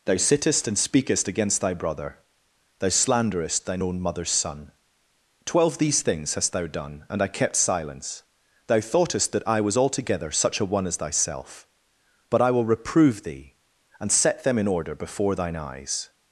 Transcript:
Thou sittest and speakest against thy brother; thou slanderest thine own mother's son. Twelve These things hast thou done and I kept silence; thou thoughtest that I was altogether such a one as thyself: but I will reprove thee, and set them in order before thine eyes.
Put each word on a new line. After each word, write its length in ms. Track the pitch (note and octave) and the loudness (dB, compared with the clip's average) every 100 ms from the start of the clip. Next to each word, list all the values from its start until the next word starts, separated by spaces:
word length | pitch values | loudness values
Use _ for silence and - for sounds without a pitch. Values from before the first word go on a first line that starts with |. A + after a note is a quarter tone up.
Thou 120 | - F#2+ | 2 2
sittest 500 | - C#3+ D#3+ D3 - | 4 4 4 0 0
and 100 | G2+ | -2
speakest 500 | - C#3 - G2+ - | 2 2 2 0 0
against 340 | F#2 G2+ - | 0 0 0
thy 140 | G2 | 0
brother; 420 | F2 E2+ D2 C#2+ - _ _ _ _ _ _ | -2 -4 -4 -8 -12 _ _ _ _ _ _
thou 100 | F#2+ | 0
slanderest 760 | - - A#2+ A2+ F#2 D#2+ - - | 2 2 2 2 0 -2 -4 -4
thine 160 | F#2 | -2
own 180 | F#2+ F2+ | -2 -2
mother's 300 | F2+ E2+ E2 | -4 -4 -2
son. 420 | - E2+ D2 C#2+ _ _ _ _ _ _ _ | -2 -2 -10 -16 _ _ _ _ _ _ _
Twelve 340 | - F3 E3 - | -2 2 2 2
These 260 | D3+ C#3 | 0 2
things 320 | - E2+ D2+ - | 0 -2 -4 -2
hast 180 | - | -2
thou 140 | F#2+ E2+ | -2 -4
done 360 | D#2+ D2 D2 - | -6 -8 -12 -8
and 120 | G#2 | -2
I 60 | G2 | -2
kept 300 | - B2+ - | 0 0 0
silence; 640 | - F2+ D#2 C#2 - - _ _ _ _ - | 0 -2 -4 -10 -12 -14 _ _ _ _ 0
thou 120 | A2+ | 2
thoughtest 540 | - E3 E3+ A2+ - | 4 2 2 0 0
that 120 | G#2 - | -2 0
I 140 | A2 | 0
was 160 | G#2 A2 | 2 2
altogether 560 | C3 - B2 F#2 D#2+ | 0 -2 -4 -4 -2
such 300 | - - - | -2 -2 0
a 40 | G2 | 0
one 220 | G2 F#2 | 0 -2
as 80 | - | -4
thyself: 720 | D2+ - - C#2 - - - _ _ _ _ _ _ | -4 -2 -2 -4 -12 -20 -20 _ _ _ _ _ _
but 140 | A#2 | 2
I 80 | B2 | 4
will 120 | B2 | 4
reprove 600 | A2+ A2 - E3 D3+ G#2 | 2 0 2 6 6 4
thee, 320 | E2+ C2+ C#2 _ _ _ _ _ | -8 -12 -16 _ _ _ _ _
and 120 | G#2 | 0
set 320 | - D#3+ - | 2 2 2
them 160 | C3+ A#2+ | 0 2
in 80 | G2+ | 2
order 260 | F2 D#2+ | 0 -2
before 400 | D2 E2+ - G2+ | -6 -8 0 0
thine 220 | F#2 F2 E2 | 0 -2 -4
eyes. 560 | D2 C2 C#2 - - _ _ | -8 -12 -8 -8 -8 _ _